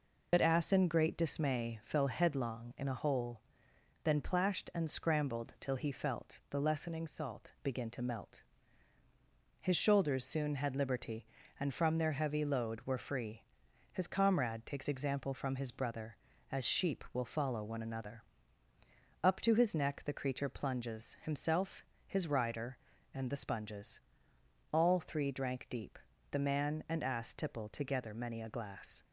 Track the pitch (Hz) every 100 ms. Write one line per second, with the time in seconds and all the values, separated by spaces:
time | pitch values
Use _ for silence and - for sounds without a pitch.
0 | _ _ _ - 165 165 - 190 180 165
1 | 160 - 165 - 147 123 117 113 - 151
2 | 139 113 175 139 117 113 120 - 139 127
3 | 151 135 120 117 _ _ _ _ _ _
4 | 165 151 - 180 190 185 - 170 160 -
5 | 165 156 143 117 117 - - 135 147 -
6 | 143 120 - - _ 143 147 151 - 165
7 | 160 - 139 104 - - 139 123 113 -
8 | 123 113 - - - _ _ _ _ _
9 | _ _ _ _ _ _ - 180 - 208
10 | 151 131 - 156 147 139 143 135 135 127
11 | - 110 - - - - 143 - 165 160
12 | 160 139 151 151 147 135 113 113 - 127
13 | - 139 110 113 _ _ _ _ _ -
14 | 175 - 196 180 120 113 - 139 - 131
15 | 143 139 139 135 135 131 135 - 123 113
16 | 110 - _ _ _ 139 - - 175 120
17 | - 123 123 - 139 117 107 113 113 113
18 | 107 110 - _ _ _ _ _ - -
19 | _ _ 175 - - 214 233 156 143 -
20 | - 139 139 131 135 - 139 127 120 110
21 | - - - 147 - 165 190 - - _
22 | - 196 170 139 117 113 120 127 _ -
23 | _ 135 131 139 - 113 107 104 104 -
24 | _ _ _ _ _ _ _ 160 170 180
25 | - 156 139 135 131 127 - 120 104 -
26 | - _ _ 143 143 139 147 156 - 165
27 | 131 120 113 - 156 120 107 - 135 131
28 | 117 107 120 113 113 123 104 98 - -
29 | _